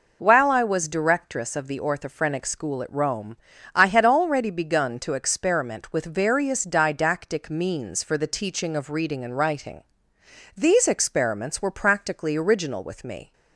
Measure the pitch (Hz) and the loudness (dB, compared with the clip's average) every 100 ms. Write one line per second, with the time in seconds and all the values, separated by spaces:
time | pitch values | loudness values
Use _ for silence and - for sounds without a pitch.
0 | _ _ 196 240 277 254 226 185 160 160 | _ _ 6 8 6 2 2 -2 -2 0
1 | 156 170 _ 131 117 147 135 135 139 143 | 2 2 _ -8 -6 -8 -6 -4 -4 -4
2 | 131 - 156 135 - - 156 131 - 143 | -6 -4 -2 -2 -6 -6 -6 -6 -6 -2
3 | 143 113 107 113 _ - - - 190 226 | -2 -2 -8 -16 _ -20 -4 4 6 6
4 | 226 285 349 269 226 170 160 156 131 120 | 6 4 2 0 -2 -6 0 0 0 -4
5 | - 135 - - 185 170 123 110 - 160 | -6 -4 -4 -2 0 0 -2 -8 -6 -6
6 | 165 160 202 262 277 269 175 165 156 147 | -4 -2 0 0 0 -2 0 2 2 2
7 | 156 175 - 156 - 156 180 165 107 - | 0 0 -4 -8 -4 -4 -2 -2 -4 -8
8 | - 151 147 - 196 - 170 156 135 151 | -2 -2 -2 -4 -4 -4 -4 -4 -4 -4
9 | 160 139 120 123 156 147 - - _ _ | -2 -4 -6 -2 0 -2 -8 -16 _ _
10 | _ _ _ - - - 294 453 339 214 | _ _ _ -20 -20 0 4 4 4 0
11 | - 156 120 101 123 - 196 - 208 202 | 0 0 0 -2 -6 -4 -6 0 2 2
12 | - - 160 151 170 220 156 104 85 85 | -2 -6 -2 0 2 0 0 -6 -8 -12
13 | 127 87 - _ _ | -12 -12 -14 _ _